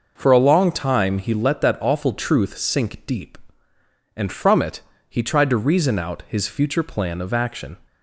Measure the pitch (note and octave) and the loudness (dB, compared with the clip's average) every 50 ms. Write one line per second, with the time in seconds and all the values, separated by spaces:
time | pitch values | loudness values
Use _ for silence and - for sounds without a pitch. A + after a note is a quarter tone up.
0 | _ _ _ - - C#3 C3 B2 B2+ C#3 D3+ F3 G3 F3+ - - - C3+ C3 A#2 | _ _ _ 0 4 6 6 6 6 6 6 6 4 2 0 -2 -2 0 2 2
1 | G2 F#2+ G2 G2 G2 A2+ A2+ G#2+ A2+ C3 D3+ - - B2 A2 - - A#2 D3 - | 2 0 0 -2 -2 -2 -2 0 0 0 0 2 0 0 0 0 0 0 0 0
2 | - C3+ G#2+ - - - D#3+ B2+ G2+ - - - - - - D3 A#2+ G2 - - | 0 -4 -4 -2 -2 0 2 2 2 0 -4 -8 -6 -4 -2 -2 -2 -4 -6 -12
3 | - - C3 G2 D#2 - - - - - _ _ _ _ _ _ _ _ _ _ | -8 -6 -6 -6 -6 -12 -18 -20 -20 -20 _ _ _ _ _ _ _ _ _ _
4 | _ _ _ - G#2 F#2 - - - A#2+ A2 - F#2+ D#2 - - - _ _ _ | _ _ _ -6 -6 -6 -6 0 2 2 2 4 2 -2 -6 -12 -20 _ _ _
5 | _ _ - B2 A2+ - - D3 D3 C#3 B2+ A2 G#2+ C3+ F3 F#3 D#3 C#3 A2 F#2 | _ _ -4 -4 -4 0 2 2 2 2 2 0 2 2 2 2 2 2 0 0
6 | E2 F2 F2 - - - - G#2 - - - - C#3+ C#3+ - E3+ D#3 - - A2 | -2 -4 -8 -8 -8 -6 -4 -4 -4 -4 -2 -2 -2 0 0 -4 -4 -4 -4 -4
7 | F#2+ F2 E2+ F2 F2+ F#2 A#2+ A#2 A#2+ A#2 - - - C#2 F2+ - - _ _ _ | -4 -2 -4 -4 -4 -4 -2 -2 -2 -4 -6 -10 -12 -14 -14 -16 -20 _ _ _